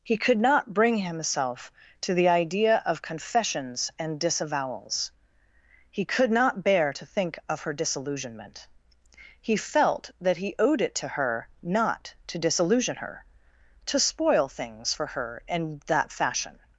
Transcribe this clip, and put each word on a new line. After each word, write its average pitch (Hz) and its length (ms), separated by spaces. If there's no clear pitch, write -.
He 226 140
could 233 220
not 247 340
bring 226 240
himself 156 720
to 190 140
the 180 120
idea 180 580
of 170 180
confessions - 960
and 156 200
disavowals. 143 920
He 196 140
could 247 260
not 233 320
bear 165 300
to - 140
think 180 320
of 151 140
her 160 100
disillusionment. 135 920
He 220 160
felt - 540
that 180 160
he 190 220
owed 254 220
it 160 160
to 143 120
her 123 400
not 185 500
to 175 120
disillusion 170 580
her, - 280
to 285 120
spoil 226 500
things 113 440
for 151 160
her 120 400
in 160 400
that 151 240
fashion. - 480